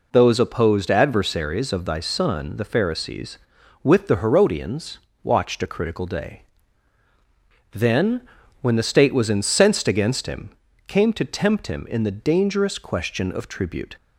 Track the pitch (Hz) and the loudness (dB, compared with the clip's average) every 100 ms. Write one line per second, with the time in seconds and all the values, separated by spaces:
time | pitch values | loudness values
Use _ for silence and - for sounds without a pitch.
0 | _ 127 123 117 113 - 113 104 92 101 | _ 6 6 4 0 2 2 2 2 4
1 | 143 113 92 87 73 87 135 95 87 80 | 4 2 -2 -4 -4 -6 -4 -4 -4 -6
2 | - - 180 80 71 95 101 120 92 80 | -6 -4 -2 -2 -6 -8 -2 0 0 -4
3 | - 55 - - _ _ _ _ 123 196 | -8 -10 -12 -16 _ _ _ _ 2 2
4 | - 113 110 156 196 78 73 143 - - | 4 0 4 4 2 0 -6 -8 -10 -18
5 | _ _ 120 117 - - - - 82 82 | _ _ -2 0 -2 -6 -8 -6 -6 -6
6 | 90 85 - - _ _ _ _ _ _ | -6 -6 -8 -16 _ _ _ _ _ _
7 | _ _ _ _ _ _ _ 98 117 120 | _ _ _ _ _ _ _ 0 2 4
8 | 208 247 - - _ _ 127 113 113 - | 2 -2 -8 -20 _ _ 0 0 2 4
9 | 143 - 110 101 - - 202 - - 104 | 4 4 0 0 -2 4 4 4 0 0
10 | 101 131 - 67 101 _ _ _ - 196 | 0 -2 -6 -10 -12 _ _ _ -2 2
11 | 220 214 135 - 202 214 - 73 - 117 | 2 0 -6 -2 0 0 -4 -8 -4 -2
12 | 104 101 147 175 202 196 196 - - 92 | -2 -2 0 0 0 -2 -4 -6 -6 -6
13 | - - 92 - - - 87 69 - - | -4 -4 -4 -4 -10 -6 -6 -6 -10 -16
14 | _ | _